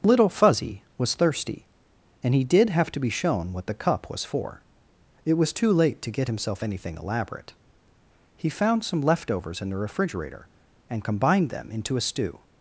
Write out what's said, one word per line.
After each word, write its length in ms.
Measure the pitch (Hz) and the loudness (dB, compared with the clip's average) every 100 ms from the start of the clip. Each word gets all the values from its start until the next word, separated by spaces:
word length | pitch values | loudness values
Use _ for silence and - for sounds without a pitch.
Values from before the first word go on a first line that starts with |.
Little 260 | 202 240 202 | 6 6 4
Fuzzy 540 | - 208 131 127 98 _ - | 6 6 6 -4 -10 _ -4
was 160 | 123 | -4
thirsty, 540 | - 170 139 - - _ _ _ _ _ _ | 2 2 2 -8 -10 _ _ _ _ _ _
and 100 | 123 | 2
he 100 | 135 | 2
did 280 | 131 180 233 | 4 4 6
have 200 | 170 160 | 2 0
to 80 | - | -2
be 120 | 123 | -4
shown 420 | - 175 107 85 | -2 -2 -2 -4
what 140 | 92 - | -6 -6
the 80 | |
cup 340 | 110 - 113 - | -2 0 -2 -4
was 140 | - | -10
for. 400 | - 139 - - _ _ _ _ _ _ | -6 -6 -6 -12 _ _ _ _ _ _
It 80 | - | -2
was 180 | 165 160 | 0 0
too 180 | - 226 | 0 2
late 300 | 175 160 113 | 4 2 0
to 100 | - | -6
get 180 | 110 127 | -4 -2
himself 360 | 110 - 98 | -2 -4 -4
anything 360 | 110 95 92 80 | -4 -6 -8 -8
elaborate; 580 | 85 113 95 69 - _ _ _ _ _ _ _ _ | -4 -4 -4 -10 -16 _ _ _ _ _ _ _ _
he 140 | _ 160 | _ -6
found 360 | - 214 226 | 0 2 2
some 160 | - 165 | 0 0
leftovers 580 | 143 170 - 95 87 87 | 2 0 0 -4 -4 -6
in 100 | 98 | -6
the 60 | 95 | -4
refrigerator 720 | 104 - 190 92 73 - - _ _ _ _ | -4 -2 -2 -2 -8 -10 -20 _ _ _ _
and 160 | 113 | -6
combined 460 | - 104 131 196 147 | -4 0 4 4 2
them 220 | 65 - | -4 -8
into 260 | 110 - 127 | -8 -4 -4
a 40 | |
stew. 400 | - - 95 - _ _ | -2 -4 -4 -6 _ _